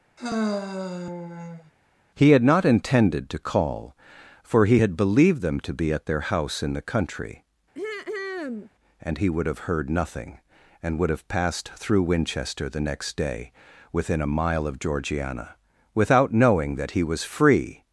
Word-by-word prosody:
He 145 +1 +7
had 135 -5 +8
not 160 +8 +5
intended 105 - +3
to - - -7
call, - - -3 0.5
for 110 -2 +4
he 120 +2 +6
had 105 -7 +2
believed 145 - +5
them 70 -5 -2
to - - -8
be 80 -2 -2
at 75 - -5
their - - -2
house - - -3
in 70 -2 -3
the 70 - -5
country, - - -5 1.6
and 80 -1 -6
he 100 - +1
would 85 0 -2
have - - -6
heard 80 -4 -3
nothing, 85 -1 -5 0.4
and 80 -1 -5
would 90 -1 +1
have 80 - -4
passed - - -3
through 100 -3 +1
Winchester 85 -2 -2
the 75 - -7
next 75 -2 -5
day, - - -5 0.4
within 80 -2 -2
a 75 - -2
mile 80 +1 -1
of 65 -4 -7
Georgiana, 70 -4 -5 0.4
without 110 +5 +5
knowing 105 - +4
that - - -6
he 90 - 0
was 80 -1 -3
free! - - +3
80 Hz, 150 wpm, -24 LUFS, 75-105 Hz, 1.6 s, had